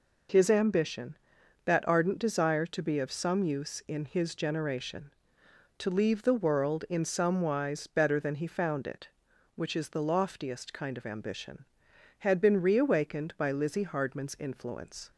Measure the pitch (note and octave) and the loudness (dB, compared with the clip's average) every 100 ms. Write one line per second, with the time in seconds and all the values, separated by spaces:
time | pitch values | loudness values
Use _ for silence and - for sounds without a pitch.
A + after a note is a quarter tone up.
0 | _ _ _ F#3+ F#3 G#3+ G#3+ F3 D#3 - | _ _ _ 4 6 4 4 2 0 -6
1 | B2 D#3 _ _ _ _ - E3+ - E3+ | -12 -14 _ _ _ _ 2 2 4 4
2 | E3 G3 A3+ G3+ D#3+ D#3 E3 - D#3+ D3 | 4 0 -2 2 2 2 -2 -4 -2 -2
3 | C3 - F3 F#3+ F3+ C#3 D3 - - D3+ | -2 -4 -2 0 0 -2 -4 -10 -6 -6
4 | D3+ F#3 E3+ - D#3 D#3+ D3+ B2+ - - | -4 -2 -2 -2 -2 -2 -2 -4 -6 -12
5 | C#3+ _ _ _ _ - _ _ G3 F#3 | -14 _ _ _ _ -20 _ _ -2 2
6 | G#3+ G#3+ B3+ B3 E3+ D3 C#3 D#3+ - E3+ | 2 2 2 2 2 2 2 -2 -2 -2
7 | D#3+ - F3 F#3 E3+ C#3+ C#3+ D3 - - | -2 0 0 2 0 0 -2 -6 -4 2
8 | D3+ D3 C#3+ C#3+ E3 - E3+ D3 - - | 2 2 0 -4 -4 -2 0 0 -6 -12
9 | - _ _ _ _ - E3 E3+ D3 D#3+ | -18 _ _ _ _ -6 -4 -4 -4 -4
10 | D3+ F3+ F#3+ - C#3 B2 - - C#3+ B2+ | 0 0 0 -4 -8 -8 -12 -8 -8 -6
11 | A#2 G#2+ G2+ G2 - - - _ _ _ | -8 -8 -6 -8 -10 -16 -20 _ _ _
12 | - _ G3+ F#3 G#3 G3+ F3+ G#3+ C#4 E3 | -20 _ 0 4 4 4 4 4 4 2
13 | D3 D3+ D#3+ - C#3+ C#3 D3 G3+ F#3 D3 | 2 -4 -8 -4 -2 0 -2 -2 -4 -2
14 | C3+ C#3 C#3 - D3 B2+ B2 A2 - - | -4 -4 -10 -8 -8 -8 -10 -10 -12 -14
15 | - | -16